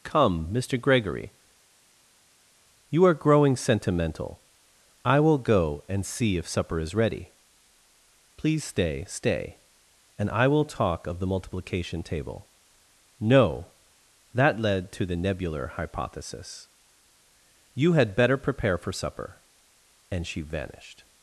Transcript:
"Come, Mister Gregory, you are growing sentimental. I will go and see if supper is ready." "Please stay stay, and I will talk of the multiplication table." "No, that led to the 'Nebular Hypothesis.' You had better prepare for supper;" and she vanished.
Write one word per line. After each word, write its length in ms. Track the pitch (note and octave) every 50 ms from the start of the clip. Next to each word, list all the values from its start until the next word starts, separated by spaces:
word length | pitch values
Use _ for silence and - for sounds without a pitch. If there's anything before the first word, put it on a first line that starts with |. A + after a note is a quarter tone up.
| _
"Come, 480 | - - D#3 C#3 G#2+ F2 D#2+ D#2+ E2
Mister 260 | G2+ B2+ B2+ - -
Gregory, 560 | B2 A#2+ C#3 C3 B2+ G#2+ F2+ C#2 A1+ - - _ _ _ _ _ _ _ _ _ _ _ _ _ _ _ _ _ _ _ _ _ _ _ _ _ _ _ _ _ _ _ _
you 140 | C#3+ D#3+ F#3
are 80 | F3+ D#3+
growing 420 | D3 - D3 D3 D3 D3 C#3 C3
sentimental. 840 | A#2+ - - A#2 G#2 - A2 F2+ E2+ E2 D#2+ D#2 - - - - _ _ _ _ _ _ _ _ _ _ _ _ _ _
I 160 | B2 C3 D3
will 180 | D3+ D#3+ D#3
go 460 | C#3 B2 - A2 F#2+ E2 D#2 D2 C#2+ _
and 180 | - F#2+ G2 F#2
see 320 | - - - B2 G#2+ F#2
if 100 | E2+ D#2+
supper 300 | - - - F2 - F2
is 160 | D#2+ D#2+ D#2 F#2
ready." 380 | G#2+ A2+ G#2+ - - F2 - _ _ _ _ _ _ _ _ _ _ _ _ _ _ _ _ _ _ _ _ _
"Please 280 | - - D#3 D#3 D#3 -
stay 400 | - - - F#2 D#2+ C#2+ C#2 F2
stay, 520 | - - - - B2 F2+ A1+ G1+ E2 - _ _ _ _ _ _ _ _ _ _ _ _
and 140 | - G#2 G#2
I 160 | - G#2+ B2+
will 180 | C#3 D3 D3+ D3
talk 440 | D3+ - - A#2 F#2 E2 - -
of 100 | - F2
the 80 | F2 F#2+
multiplication 800 | F#2 F#2+ F#2+ - - - F#2 - - - F#2 F2 - - E2 E2
table." 480 | - F#2 D2+ C2 - G1+ - - _ _ _ _ _ _ _ _ _ _ _ _ _ _ _
"No, 520 | G#2+ A2 B2+ C#3 A#2 E2+ C2+ B1 F2 - _ _ _ _ _ _ _ _ _ _ _ _
that 280 | - A#2 C3+ D3+ G#2 A2
led 320 | A2 G#2 G2 F#2+ F2+ G2+
to 140 | - - G#2+
the 80 | F2 F2+
'Nebular 540 | F2 F2 G2 G2 F#2 F#2 E2+ D#2 D2 B1+ - -
Hypothesis.' 920 | - E2 - - - C2 - - D2+ C#2+ - - A1+ - - - - - _ _ _ _ _ _ _ _ _ _ _ _ _ _ _ _ _ _ _ _ _ _
You 200 | B2 C#3 F3 E3+
had 240 | D3+ B2 G#2+ F#2+
better 200 | - B2 A#2+ C3+
prepare 400 | C3 - - B2+ - - G#2+ F2+
for 140 | E2+ - G2
supper;" 500 | F2+ - - C#2+ - - - - - _ _ _ _ _ _ _ _ _ _ _ _ _ _ _
and 160 | G2+ F2 E2
she 140 | - - F2
vanished. 640 | D#2 D2+ D#2+ D2+ C2 - - - - - - - - _ _ _